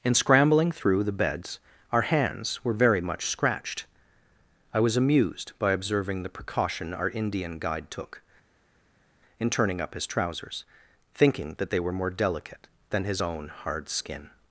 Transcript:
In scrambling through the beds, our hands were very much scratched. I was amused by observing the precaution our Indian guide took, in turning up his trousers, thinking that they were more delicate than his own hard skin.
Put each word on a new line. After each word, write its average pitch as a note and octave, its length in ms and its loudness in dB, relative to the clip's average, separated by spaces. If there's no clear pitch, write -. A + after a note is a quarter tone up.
In B2 120 2
scrambling D3+ 560 6
through G2+ 320 2
the G2+ 80 0
beds, F#2 480 -4
our A#2 100 4
hands - 640 -2
were A#2+ 100 0
very G#2+ 280 4
much F2 260 -4
scratched. - 580 -4
I A2 60 4
was A2+ 180 4
amused C3 640 2
by G2 140 4
observing F#2+ 500 -2
the - 120 -10
precaution - 560 -4
our F2+ 200 -2
Indian F#2+ 480 -4
guide D#2+ 320 -6
took, - 320 -12
in A#2 100 0
turning G2 300 0
up - 140 -6
his - 120 -8
trousers, - 600 -6
thinking F2 440 2
that F#2+ 120 -4
they F#2 100 0
were F2+ 140 -2
more F#2 160 -2
delicate F2+ 580 -4
than G2 160 0
his G2 160 -2
own E2 280 -4
hard D#2 420 -8
skin. D2 420 -8